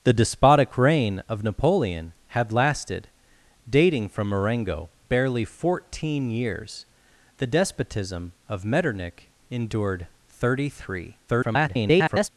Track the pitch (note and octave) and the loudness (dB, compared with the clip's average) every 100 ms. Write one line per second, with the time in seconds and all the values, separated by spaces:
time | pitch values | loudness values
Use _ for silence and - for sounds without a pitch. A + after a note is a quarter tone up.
0 | - A#2 A2+ - C3 D3 C3 - B2+ D#3+ | 4 4 2 4 6 6 4 2 4 4
1 | G#2+ F#2+ - A2 G#2+ G2+ D3 G3 G#2+ E2 | 0 -2 -6 -4 -4 0 2 2 0 -4
2 | E2 - _ A#2+ A2 A2+ C#3+ C#3 - F2+ | -8 -16 _ -4 0 2 2 0 -6 -10
3 | - _ _ _ _ _ - C3+ F3+ C#3 | -10 _ _ _ _ _ 0 4 4 2
4 | G2+ - G2+ G2+ G2+ A#2+ G2 D#2 E2 _ | -4 -4 -2 0 0 0 -2 -4 -8 _
5 | _ B2 C3 A#2+ G#2+ - E3+ F3+ - - | _ 0 0 -2 -6 -4 -2 -2 -6 -8
6 | D#3 D3 B2+ A2+ A#2+ F2+ G#2+ - - _ | -4 -2 -2 -2 -4 -6 -10 -16 -18 _
7 | _ _ _ _ C3 D3+ F#3+ - B2 A2 | _ _ _ _ -2 0 0 -4 -6 -6
8 | F#2 F2+ F2 _ - G#2 G2+ D3 E3+ G2+ | -6 -8 -10 _ -10 -8 -2 0 -2 -4
9 | F2 - - _ _ B2 A2+ A2 G2+ F#2 | -8 -12 -20 _ _ -8 -4 -2 -2 -4
10 | E2+ _ _ - B2 C3 C#3+ - - F#2+ | -8 _ _ -4 -2 -2 -4 -8 -10 -10
11 | E2 - _ A#2+ B2 A#2 D3+ A2 G#2 E3+ | -10 -18 _ -2 0 0 0 -2 2 2
12 | D#3+ G3 G#3 | 2 0 -2